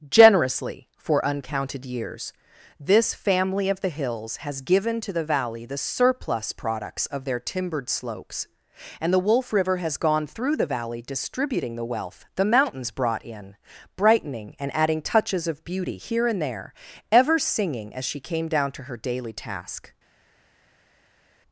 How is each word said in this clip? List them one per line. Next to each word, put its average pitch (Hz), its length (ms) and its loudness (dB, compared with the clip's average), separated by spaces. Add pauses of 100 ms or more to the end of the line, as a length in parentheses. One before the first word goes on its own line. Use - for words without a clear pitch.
Generously, 156 880 6
for - 260 2
uncounted 139 640 -4
years, 113 480 -8 (460)
this 196 340 2
family 190 560 0
of 190 140 -2
the 185 80 0
hills 120 480 -4
has 139 240 -6
given 202 400 2
to 196 100 -8
the 165 140 -2
valley 120 400 -2
the 131 100 -6
surplus 156 800 0
products 110 540 -4
of 135 180 -6
their 127 120 0
timbered 160 520 -4
slopes, - 580 -8 (500)
and 170 140 0
the 185 80 6
Wolf 220 320 2
River 185 240 2
has 170 220 -4
gone 156 280 2
through 262 300 -2
the 208 120 0
valley 120 340 -4
distributing 139 720 -4
the 117 100 -4
wealth 107 400 -6 (120)
the 196 80 4
mountains 214 480 0
brought 117 320 -2
in, 104 320 -12 (400)
brightening 151 600 2
and 139 160 -4
adding 156 300 2
touches 175 480 2
of 160 160 -6
beauty 170 320 -4
here 233 300 -2
and 208 160 0
there, 120 320 -6 (360)
ever 262 280 6
singing 139 560 -2
as 131 100 -6
she - 160 -6
came 160 280 -4
down 143 240 0
to - 100 -14
her 127 160 -8
daily 123 340 -4
task. - 640 -10 (1600)